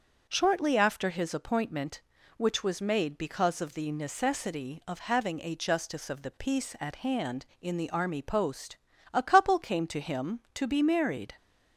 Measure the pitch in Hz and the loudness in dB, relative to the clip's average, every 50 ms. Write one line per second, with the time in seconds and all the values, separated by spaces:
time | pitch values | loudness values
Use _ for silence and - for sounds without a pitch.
0 | _ _ _ _ _ _ - - 339 381 403 - 294 302 269 220 202 214 - - | _ _ _ _ _ _ -2 2 4 4 4 4 2 2 6 6 6 4 4 0
1 | - 185 165 185 175 165 - 151 _ - 240 226 226 - - 147 139 151 - - | -4 -2 0 0 -2 -2 -2 -6 _ 0 0 0 0 -2 -4 -4 -4 -4 -6 -12
2 | _ _ _ _ _ - _ - 226 220 - - - 196 175 - 196 208 214 220 | _ _ _ _ _ -20 _ 0 0 2 2 2 -2 -2 -2 0 0 0 2 2
3 | 165 147 147 _ 160 147 - - 190 175 170 - 170 147 - 160 156 151 151 151 | 2 0 -2 _ -8 -6 0 2 2 2 2 0 -6 -6 -4 -6 -4 -4 -4 -4
4 | 151 139 - - 254 262 277 - - 202 165 147 131 127 147 165 _ - 180 - | -4 -6 -4 0 0 0 0 0 -4 -6 -6 -4 -6 -8 -10 -10 _ -10 -10 -10
5 | - - 233 254 226 196 165 156 - 170 165 - - - 165 165 - - - 147 | -2 0 0 0 2 0 -6 -4 -6 -6 -6 -4 0 0 0 0 0 -8 -10 -10
6 | - - - 143 139 131 _ _ - 269 269 269 - - - - 147 147 - - | -6 -8 -8 -6 -6 -10 _ _ -2 0 0 0 -2 -4 -8 -8 -8 -8 -8 -6
7 | - 262 262 240 170 127 123 131 - _ - _ - 180 175 170 165 - - 170 | -4 -2 -2 0 -2 -2 -4 -6 -8 _ -20 _ -6 -4 -2 -2 -2 -2 -2 -2
8 | 180 185 160 143 - - - 214 196 143 135 - - - - _ _ _ _ _ | 0 0 -2 -4 -4 -2 0 0 0 0 -4 -8 -14 -16 -18 _ _ _ _ _
9 | _ - - 247 247 - - 381 392 - 381 339 - - 208 165 165 160 - 151 | _ -2 -2 -2 2 8 8 8 8 8 2 2 2 -2 -2 -2 -2 -2 -4 -6
10 | 147 - 143 127 131 160 226 233 _ _ _ - 277 233 285 285 294 311 330 339 | -4 -2 -4 -2 -2 -4 -6 -8 _ _ _ -4 -2 0 2 2 4 4 4 4
11 | 311 226 143 - 98 - - - _ _ _ _ _ _ _ | 2 0 -2 -4 -6 -10 -14 -20 _ _ _ _ _ _ _